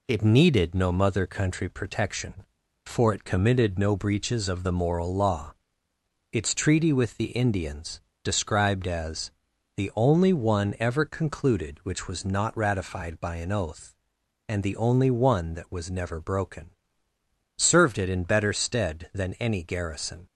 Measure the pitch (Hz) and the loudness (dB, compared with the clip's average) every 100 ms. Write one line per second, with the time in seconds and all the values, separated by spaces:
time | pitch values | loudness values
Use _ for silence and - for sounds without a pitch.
0 | - 110 107 120 175 120 85 92 92 90 | -2 2 6 6 6 4 2 0 0 2
1 | 98 95 90 - 95 - 90 - 98 - | 2 2 -2 -2 -4 -4 -8 -8 -8 -4
2 | 104 - 85 - - _ _ _ - - | -4 -4 -10 -14 -20 _ _ _ -8 2
3 | 113 101 - 92 107 127 110 92 101 98 | 2 2 -2 2 4 4 2 2 0 2
4 | 101 104 - 120 95 90 92 90 85 85 | 0 -2 -2 -4 -2 -4 -2 0 0 -2
5 | 87 92 101 80 80 - _ _ _ _ | -2 0 0 0 -8 -18 _ _ _ _
6 | _ _ _ 117 - - - 156 165 131 | _ _ _ -4 -2 0 2 4 4 2
7 | 120 - 110 117 123 98 76 73 80 - | 0 -2 -4 0 2 2 -4 -8 -12 -16
8 | _ _ - - - 104 101 98 92 85 | _ _ -4 -2 0 2 2 0 -2 -4
9 | 80 80 - _ _ _ _ - 98 - | -6 -8 -12 _ _ _ _ -6 -4 2
10 | 123 165 190 180 110 104 101 - 117 127 | 4 6 4 4 2 2 0 0 -2 0
11 | 151 - 156 - 139 101 76 78 - 90 | -4 -2 -4 0 0 2 -2 -8 -8 -6
12 | - 87 98 98 110 - 104 98 - - | -6 -6 -2 -2 -2 -2 0 0 -4 -8
13 | 85 82 87 85 85 104 82 - - _ | -10 -8 -8 -6 -4 -2 -4 -8 -20 _
14 | _ _ _ _ - 104 98 - 117 127 | _ _ _ _ -6 -2 -2 0 2 4
15 | 131 120 131 104 82 82 - 92 85 92 | 4 4 2 2 -2 -8 -8 -10 -6 -6
16 | 87 80 82 95 92 - 82 _ _ _ | -6 -8 -2 -2 -2 -10 -18 _ _ _
17 | _ _ _ _ _ - - 165 160 104 | _ _ _ _ _ -2 4 6 4 2
18 | 92 92 87 107 104 95 - 123 90 78 | -2 -2 2 2 2 -2 -4 -2 -2 -6
19 | 82 98 92 - 120 101 80 90 85 71 | -10 -6 -6 -4 -2 -2 -4 -4 -4 -6
20 | - 87 92 | -10 -12 -20